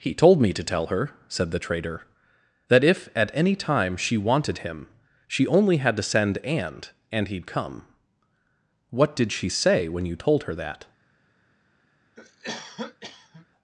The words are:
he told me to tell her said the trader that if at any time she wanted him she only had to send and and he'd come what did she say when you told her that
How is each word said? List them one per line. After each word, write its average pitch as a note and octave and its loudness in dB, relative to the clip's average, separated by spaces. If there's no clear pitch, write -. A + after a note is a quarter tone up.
he - -4
told E3+ 8
me G#2 4
to E2+ -4
tell E2 -2
her G#2 -4
said E2+ -4
the F2 -4
trader E2+ -6
that B2+ 6
if F3 2
at G#2+ 0
any F#3+ 2
time G2 -2
she - -2
wanted A2+ 0
him D#2 -12
she - 0
only F3+ 4
had B2+ 0
to G#2 -2
send G#2 0
and F#2+ -6
and G#2+ -2
he'd F#2 -10
come C#2+ -8
what C#3 2
did A2+ 0
she - -4
say G2 0
when F2 -4
you F2 -4
told D3 0
her E2 -6
that D#2 -10